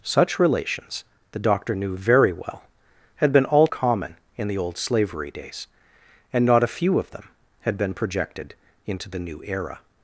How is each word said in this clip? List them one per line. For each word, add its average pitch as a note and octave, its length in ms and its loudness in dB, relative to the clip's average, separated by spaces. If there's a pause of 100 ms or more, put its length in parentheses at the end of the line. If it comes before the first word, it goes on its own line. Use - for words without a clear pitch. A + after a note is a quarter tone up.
Such - 360 0
relations, - 640 0 (280)
the - 80 -8
doctor G#2 360 0
knew F#2+ 200 -4
very G#2+ 380 4
well, - 360 -12 (480)
had D3 140 2
been C3+ 140 6
all D3+ 220 4
common G#2+ 500 -2 (200)
in G#2 120 -4
the G2+ 100 -4
old F2 180 -4
slavery F#2+ 540 -2
days, - 380 -14 (640)
and B2 120 2
not A#2+ 180 6
a A#2 60 2
few F3+ 300 0
of F#2 120 -4
them - 200 -16 (320)
had G#2 140 -2
been F#2+ 180 -2
projected F#2 600 -6 (320)
into F#2+ 220 -8
the F2+ 100 -10
new E2+ 260 -8
era. F2 360 -6 (240)